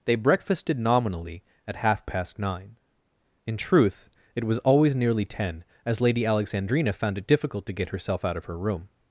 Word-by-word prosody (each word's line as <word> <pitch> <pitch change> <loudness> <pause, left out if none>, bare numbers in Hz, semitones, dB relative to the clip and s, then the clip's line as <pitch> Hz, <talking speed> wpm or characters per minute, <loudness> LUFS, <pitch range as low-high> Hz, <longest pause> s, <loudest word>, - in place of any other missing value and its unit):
They 120 - +4
breakfasted 160 - +1
nominally 100 -7 0 0.2
at - - -6
half 110 -1 0
past 90 +2 -5
nine; 100 +3 -6 0.7
in 115 - -4
truth, 105 - +3 0.2
it 120 - -4
was 110 0 0
always 140 +3 +5
nearly 115 -4 +1
ten, 90 -5 -6 0.2
as 115 0 -2
Lady 120 -1 +3
Alexandrina 105 +5 +1
found 100 0 -3
it 100 - -14
difficult 145 -8 +1
to 100 - -6
get - - -4
herself - - -4
out - - -1
of - - -8
her 85 - -9
room. 95 -1 -4
110 Hz, 180 wpm, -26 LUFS, 100-120 Hz, 0.7 s, always